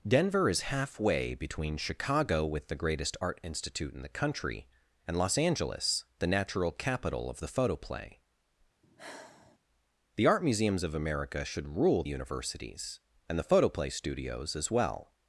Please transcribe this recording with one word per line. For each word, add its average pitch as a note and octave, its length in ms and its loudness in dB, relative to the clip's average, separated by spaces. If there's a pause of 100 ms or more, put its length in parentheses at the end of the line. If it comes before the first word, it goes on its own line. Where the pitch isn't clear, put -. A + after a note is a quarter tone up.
Denver F3+ 420 4
is F2+ 120 2
halfway G2 720 0
between D2+ 420 -4
Chicago, C#3 680 0
with D2+ 260 -2
the D#2+ 60 -2
greatest D#2+ 440 -2
art F2+ 240 -2
institute - 500 -6
in C2 80 -10
the C2+ 60 -10
country, D#2+ 600 -4 (360)
and E2+ 120 -2
Los F#2 200 2
Angeles, C3+ 680 0 (140)
the E2+ 80 2
natural F#2 440 0
capital C2+ 580 -4
of - 100 -10
the D2+ 100 -6
photoplay. - 680 -2 (2000)
The A2 100 6
art F#3+ 160 6
museums G#2+ 400 4
of D#2 100 -2
America D2 520 -2
should D2 300 -6
rule A#2 300 4
universities, - 960 -8 (300)
and E2 80 2
the D#2 100 -2
photoplay A2+ 400 4
studios C2 680 -6
as - 160 -4
well. G2 440 -2 (140)